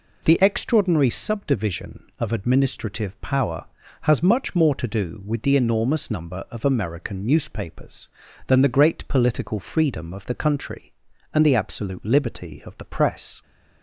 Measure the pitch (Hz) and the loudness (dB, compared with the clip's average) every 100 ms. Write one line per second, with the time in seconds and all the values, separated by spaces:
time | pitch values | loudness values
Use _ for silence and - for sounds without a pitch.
0 | _ _ - 165 202 - - 226 185 160 | _ _ 2 4 4 2 2 2 4 4
1 | 131 - - 214 - 117 104 - 85 82 | 4 2 0 -2 -2 0 0 -4 -10 -14
2 | - _ 110 110 120 131 135 - 107 - | -20 _ -4 -2 0 2 2 0 -2 -4
3 | 101 - - 139 101 82 - _ - - | -6 -8 -4 -2 -2 -4 -10 _ -20 -4
4 | - 143 175 254 - 175 160 135 110 113 | 0 2 4 2 0 2 2 2 -2 -2
5 | 90 87 98 110 143 139 117 113 117 151 | -4 -6 -6 -2 2 2 2 2 2 0
6 | - 92 82 90 - 113 139 127 87 85 | 0 -2 -6 -10 -8 -2 0 0 -2 -6
7 | - 95 107 156 - - 87 - - - | -8 -6 0 2 2 -2 -6 -8 -12 -12
8 | - _ - - - 131 135 120 151 - | -12 _ -20 -20 2 4 4 4 2 2
9 | - 131 120 - 107 107 - - 156 - | 0 2 2 0 -4 -6 -2 0 0 -2
10 | 82 95 - 123 151 143 - - _ _ | -8 -10 -6 -2 -2 -2 -6 -12 _ _
11 | _ - _ 151 151 120 98 - 98 92 | _ -20 _ 2 4 2 2 -2 -2 -6
12 | 107 139 135 - 85 76 - - - - | 0 0 0 -8 -10 -12 -14 -14 -12 0
13 | 143 - - - _ _ _ _ | 0 0 -6 -6 _ _ _ _